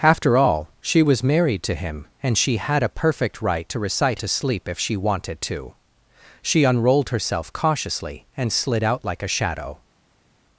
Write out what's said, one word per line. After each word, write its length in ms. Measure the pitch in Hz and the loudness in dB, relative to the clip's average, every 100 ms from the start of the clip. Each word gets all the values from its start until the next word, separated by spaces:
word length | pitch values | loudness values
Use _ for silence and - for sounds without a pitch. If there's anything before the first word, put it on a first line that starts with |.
After 320 | 156 160 143 | 4 4 4
all, 340 | 123 139 78 80 _ | 4 4 2 -4 _
she 220 | - 165 | 0 2
was 200 | 147 127 | 4 4
married 380 | 127 156 165 95 | 2 2 2 0
to 120 | - | -2
him, 320 | 76 82 76 - _ | -4 -4 -8 -14 _
and 140 | 135 110 | -2 0
she 200 | - 110 | 0 -2
had 240 | - 147 | -2 0
a 80 | 117 | 0
perfect 520 | - 160 - 117 - | 0 -2 0 -4 -2
right 280 | 107 85 - | -2 -2 -4
to 100 | 120 | -6
recite 400 | 101 - 139 117 | -4 0 0 -2
to 120 | 107 | -4
sleep 400 | - 139 104 - | -2 -2 -2 -4
if 100 | 85 | -6
she 160 | - | -4
wanted 460 | 104 104 95 - 80 | -2 0 -2 -4 -8
to. 320 | - 82 64 - _ _ _ _ - - | -6 -6 -8 -18 _ _ _ _ -20 -12
She 220 | - 165 | 0 4
unrolled 440 | 135 123 117 143 - | 4 4 4 4 2
herself 440 | 113 - 90 - | -4 -2 -4 -4
cautiously, 760 | - 156 151 98 - 78 71 _ - | -2 0 0 -4 -6 -8 -12 _ -4
and 160 | 120 | -2
slid 300 | - - 113 | -2 0 0
out 220 | 107 127 | 2 0
like 180 | 98 87 | -4 -6
a 40 | 98 | -4
shadow. 540 | - 92 80 69 67 _ _ _ _ _ _ _ | -2 -2 -4 -10 -12 _ _ _ _ _ _ _